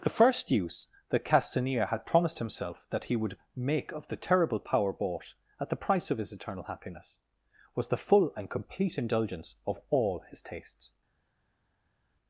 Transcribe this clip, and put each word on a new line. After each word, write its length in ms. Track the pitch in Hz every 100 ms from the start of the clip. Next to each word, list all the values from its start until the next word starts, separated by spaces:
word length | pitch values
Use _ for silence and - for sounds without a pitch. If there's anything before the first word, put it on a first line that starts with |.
The 140 | - -
first 320 | - - -
use 380 | 120 87 - - _ _
that 160 | 127
Castanier 600 | - 147 - 131 131 127
had 220 | 101 110 -
promised 320 | 170 175 -
himself 480 | 113 - 90 - _
that 140 | 143
he 120 | -
would 220 | 120 107 95 _
make 360 | - 123 156 -
of 160 | 151 -
the 80 |
terrible 440 | 107 - 185 165 110
power 320 | - 127 101
bought 440 | 92 98 87 - _ _ _
at 100 | 143
the 60 |
price 340 | 139 - 190 -
of 80 | 113
his 160 | 104
eternal 300 | 101 - 95
happiness, 560 | - 92 98 82 - - _ _ _ _ _
was 120 | - -
the 140 | 120
full 320 | - 202 165
and 140 | - 98
complete 480 | - - - 190 -
indulgence 600 | 117 113 110 95 - - -
of 120 | 98 _
all 300 | 139 107 90
his 200 | - -
tastes. 540 | - - - - - _ _ _ _ _ _ _ _ _ _ _ _ _